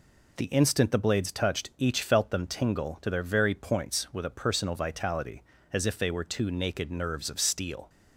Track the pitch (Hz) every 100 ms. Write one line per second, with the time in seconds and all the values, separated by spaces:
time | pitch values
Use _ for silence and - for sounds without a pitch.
0 | _ _ _ - 120 135 147 - 117 110
1 | 110 101 90 - 104 - - _ 127 -
2 | - 113 104 95 87 - 123 90 73 82
3 | - 90 87 107 107 95 - 107 - -
4 | - 92 85 - - - 95 87 80 -
5 | 92 82 65 57 _ _ _ 98 101 -
6 | 92 85 85 - 104 90 92 - 80 87
7 | 87 78 76 71 - - 90 - - _
8 | _